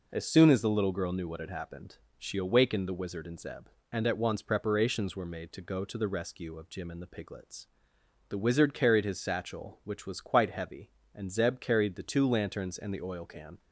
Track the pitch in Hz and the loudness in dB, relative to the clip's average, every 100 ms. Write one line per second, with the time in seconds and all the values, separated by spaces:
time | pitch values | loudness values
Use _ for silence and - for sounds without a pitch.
0 | _ 107 - 156 160 127 107 104 98 95 | _ -6 4 8 10 8 4 2 2 0
1 | 90 92 85 82 80 85 78 71 87 - | -2 -2 -4 -6 -8 -8 -10 -12 -16 -20
2 | _ _ - 98 92 117 131 101 92 90 | _ _ -6 -4 4 4 4 2 -2 -4
3 | 90 87 80 82 78 65 - _ _ 117 | -6 -8 -10 -10 -10 -12 -16 _ _ -2
4 | 113 104 113 104 - 107 110 104 117 - | 0 2 0 -2 -2 -2 2 2 2 0
5 | 98 98 87 85 85 - 87 92 98 110 | -4 -4 -8 -8 -10 -14 -6 -6 -6 -4
6 | 104 92 85 - 82 80 80 - 87 85 | -2 -2 -6 -10 -10 -10 -12 -10 -10 -10
7 | 87 - 80 65 - - - _ _ _ | -12 -12 -14 -16 -16 -20 -20 _ _ _
8 | _ _ _ 101 113 127 147 - 123 110 | _ _ _ -2 2 6 4 6 4 4
9 | 101 92 - 90 - 82 - - - 101 | 2 -4 -4 -4 -6 -12 -12 -14 -10 -8
10 | - 90 - 123 104 - 90 67 - _ | -8 -12 2 2 4 -4 -8 -10 -18 _
11 | _ - 95 101 117 127 - 113 104 92 | _ -10 -6 2 2 0 0 2 2 -2
12 | 92 143 135 117 104 - 92 - 101 95 | -2 2 2 2 0 -2 -6 -6 -6 -6
13 | 90 90 85 - 78 87 _ | -6 -8 -10 -14 -16 -18 _